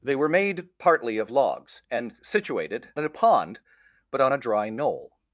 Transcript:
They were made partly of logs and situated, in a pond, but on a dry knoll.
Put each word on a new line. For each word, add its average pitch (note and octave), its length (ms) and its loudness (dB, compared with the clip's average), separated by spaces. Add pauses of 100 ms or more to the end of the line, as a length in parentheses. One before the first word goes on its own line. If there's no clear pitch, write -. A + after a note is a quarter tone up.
They C#3 120 0
were D3 140 0
made F3+ 500 -2
partly A#2+ 380 2
of G#2+ 120 -2
logs A#2 600 0
and A#2+ 220 -4 (120)
situated, A2 720 -4
in D3+ 80 -4
a D3+ 40 -4
pond, C3+ 500 2 (500)
but C3 120 0
on C3+ 120 4
a C#3 60 0
dry G#2+ 320 -2
knoll. A2 480 -6 (180)